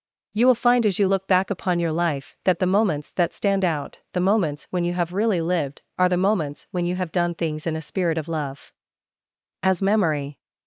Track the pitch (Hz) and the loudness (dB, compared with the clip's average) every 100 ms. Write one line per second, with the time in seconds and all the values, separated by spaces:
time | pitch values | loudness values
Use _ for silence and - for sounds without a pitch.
0 | _ _ _ 208 254 240 240 247 220 185 | _ _ _ 2 2 4 2 2 2 2
1 | 190 190 - 185 190 185 185 175 170 160 | 0 0 2 0 0 -4 -2 0 0 0
2 | 170 139 - _ - 175 185 196 220 147 | -2 -2 -8 _ -2 0 2 2 2 -2
3 | - - 175 - 202 196 185 151 139 - | -4 -2 -2 0 0 0 0 -2 -6 -12
4 | _ 180 185 220 160 147 - 180 175 175 | _ -2 2 2 0 -4 -4 -2 -2 -2
5 | 170 180 226 185 165 180 139 - _ - | -2 0 0 0 0 0 -2 -8 _ -2
6 | 180 180 190 208 147 147 - 180 175 180 | 0 2 2 2 -2 -6 -6 -4 -2 -2
7 | 180 180 175 170 165 151 165 156 - - | -2 -2 -2 -2 -4 -2 -4 -4 -4 -2
8 | 175 156 151 160 143 135 - _ _ _ | 0 -2 -2 -4 -4 -8 -18 _ _ _
9 | _ _ _ _ _ _ 185 180 190 214 | _ _ _ _ _ _ -2 0 2 2
10 | 170 147 143 - _ _ | 2 0 -4 -10 _ _